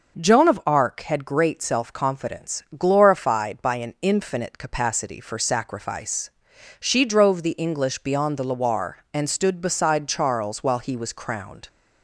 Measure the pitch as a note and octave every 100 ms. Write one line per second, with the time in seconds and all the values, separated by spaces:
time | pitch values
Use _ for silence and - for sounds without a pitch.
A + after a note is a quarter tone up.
0 | _ - E3+ A#3 E4 G#3+ - D3 A#2+ -
1 | - D3 C3+ C#3+ E3 - - A#2+ A#2 -
2 | C3+ C3+ A#2+ - - - _ D3 F3+ G3
3 | G3+ F#3 - A2+ G#2+ - B2+ B2 A#2 -
4 | F#3 G3+ - B2 A#2 - - - A#2+ -
5 | G2+ G#1+ - A2 - A#2+ - G2 - F2
6 | E2 - - _ _ _ - - - B3
7 | A#3 G#3 G3+ F3+ E3 - D#3+ D3+ C3+ -
8 | C3+ C#3 D3 C#3+ C3 B2+ B2 G#2+ F2+ -
9 | _ D3 D3 - F#3+ F3+ F3 - E3 D3+
10 | C#3+ - D3 A#2+ G#2 G#2+ C#3 B2 B2+ B2
11 | A#2 - - A2 F#2+ - - _ _ _